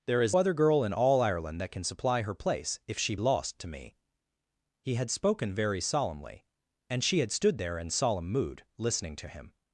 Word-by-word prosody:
"There 120 -1 +3
is 115 - +2
other 185 0 +4
girl 155 -2 +5
in 100 - -2
all 130 +4 +5
Ireland 85 -6 -2
that 95 - -6
can 90 - -9
supply 125 +6 0
her 100 -2 -6
place - - -3
if - - -8
she - - 0
lost - - 0
to - - -10
me." - - -13 0.9
He 130 -3 -3
had 125 -1 -2
spoken 125 - 0
very 105 -3 -1
solemnly, 75 -2 -3 0.5
and 125 0 -1
she 180 - +4
had 120 - 0
stood 210 - +2
there 85 -2 -4
in 85 0 -8
solemn 90 -3 0
mood 135 +2 -3
listening 110 -9 -2
to - - -10
him. - - -17
115 Hz, 205 wpm, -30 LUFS, 90-130 Hz, 0.9 s, girl